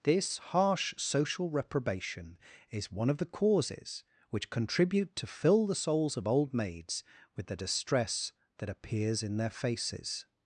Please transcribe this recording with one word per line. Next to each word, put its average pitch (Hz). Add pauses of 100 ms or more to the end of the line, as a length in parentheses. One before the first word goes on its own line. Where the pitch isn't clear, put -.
This 180
harsh 190
social 156
reprobation 101 (320)
is 107
one 113
of 147
the 175
causes - (280)
which -
contribute 180
to -
fill 208
the 196
souls 156
of 98
old 131
maids 87 (320)
with 90
the 101
distress - (240)
that 104
appears 107
in 104
their 113
faces. - (200)